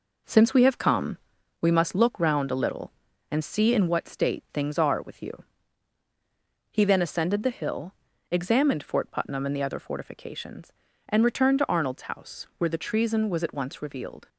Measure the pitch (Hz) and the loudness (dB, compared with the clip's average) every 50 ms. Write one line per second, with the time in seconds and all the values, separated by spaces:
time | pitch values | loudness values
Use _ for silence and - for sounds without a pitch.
0 | _ _ _ _ _ - - 220 226 226 - 262 240 262 - _ - 156 123 98 | _ _ _ _ _ 4 6 6 6 8 6 6 6 6 4 _ 0 0 0 2
1 | 73 73 175 - _ _ _ _ _ _ _ _ - 170 170 165 165 - - 185 | -2 -4 -6 -8 _ _ _ _ _ _ _ _ 0 4 4 4 2 2 2 2
2 | 226 240 - - 170 156 151 147 139 135 131 131 127 101 - - - - _ _ | 2 2 2 0 0 2 2 0 0 -2 -2 0 0 -2 -2 -6 -10 -12 _ _
3 | _ _ _ _ _ _ 147 156 151 - - - 214 226 240 220 190 165 170 170 | _ _ _ _ _ _ -4 -4 -4 -4 -2 0 2 2 4 2 2 2 0 -2
4 | _ - - - 175 127 92 - _ _ - 147 143 147 147 170 160 147 123 78 | _ -6 -4 0 0 0 0 -4 _ _ -4 -4 -4 -2 0 0 0 2 0 -2
5 | - - - - 107 - - - - _ _ _ _ _ _ _ _ _ _ _ | -4 -10 -12 -12 -10 -10 -10 -12 -18 _ _ _ _ _ _ _ _ _ _ _
6 | _ _ _ _ _ _ _ _ _ _ _ _ _ _ _ - 208 185 196 185 | _ _ _ _ _ _ _ _ _ _ _ _ _ _ _ 2 4 4 4 2
7 | 185 - - - 160 180 202 208 220 262 233 - 156 135 76 90 151 190 _ _ | 2 0 0 -2 0 0 0 0 -2 -4 -4 -2 -6 -6 -6 -6 -10 -12 _ _
8 | _ _ _ _ _ _ - 175 175 - 226 254 302 294 175 151 - - - 143 | _ _ _ _ _ _ -4 -4 0 2 2 4 4 2 0 0 -4 -2 -2 -2
9 | - _ - - - - 139 135 135 139 143 139 139 139 143 139 - - 143 139 | -2 _ -6 -6 -6 -4 -4 -4 -4 -4 -2 -2 -4 -4 -4 -8 -6 -8 -8 -8
10 | 139 - - - - - - - - - - - 170 - _ _ _ _ _ _ | -8 -12 -14 -14 -12 -12 -12 -10 -12 -12 -14 -14 -18 -20 _ _ _ _ _ _
11 | _ - - 214 226 240 - - 262 269 269 269 285 - 175 170 151 131 131 - | _ -2 0 2 2 2 2 2 2 2 2 0 0 0 0 0 0 -2 -6 -8
12 | - - - - - - - - - _ _ _ 170 165 156 160 - - - 220 | -10 -12 -12 -12 -12 -18 -18 -18 -18 _ _ _ -2 -2 -2 -4 -4 -2 0 0
13 | 233 220 220 220 214 214 180 160 170 - - 147 127 139 - - - 147 - 127 | 0 2 0 0 0 0 -2 -2 -4 -4 -4 -6 -6 -6 -6 -8 -10 -8 -8 -8
14 | 110 69 60 - - _ _ | -8 -8 -10 -14 -20 _ _